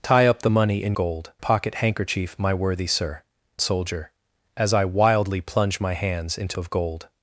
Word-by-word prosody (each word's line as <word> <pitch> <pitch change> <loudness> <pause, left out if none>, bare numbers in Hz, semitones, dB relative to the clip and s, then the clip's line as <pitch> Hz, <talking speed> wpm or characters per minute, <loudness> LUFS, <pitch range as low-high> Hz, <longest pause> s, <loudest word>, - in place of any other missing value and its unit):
"Tie 125 -1 +6
up 120 -1 +4
the 110 - +3
money 105 -2 +3
in 100 +1 -1
gold 85 -4 -4
pocket - - 0
handkerchief, 100 -4 -1
my 95 -1 +1
worthy 95 -1 -2
sir," 80 -4 -1 0.4
soldier, 90 -3 -2 0.5
as 110 -1 +2
I 100 -3 +4
wildly 105 0 +3
plunged 100 +1 -1
my 95 -3 -2
hands 85 -2 -3
into 95 -3 -5
of 90 -2 -7
gold. 80 -2 -4
95 Hz, 175 wpm, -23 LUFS, 90-105 Hz, 0.5 s, Tie